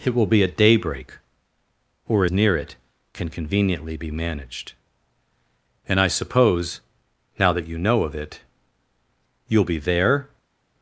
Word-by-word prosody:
It 125 -2 -1
will 120 -3 +3
be 105 -1 +4
at 90 -1 -3
daybreak, 105 - +3 0.9
or 105 -4 +2
near 100 0 +3
it 70 - -8 0.4
can 85 -2 -7
conveniently 80 -1 -2
be 80 -1 -9
managed. 75 -6 -7 1.1
And 95 0 +2
I 95 - +5
suppose, 90 -8 +1 0.6
now 90 -2 +4
that 85 -2 -5
you 85 0 -8
know 110 +7 +2
of 75 0 -6
it, 75 0 -10 1.1
you'll 110 -3 +3
be 85 -2 -2
there?" 90 - +1
90 Hz, 135 wpm, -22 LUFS, 80-105 Hz, 1.1 s, I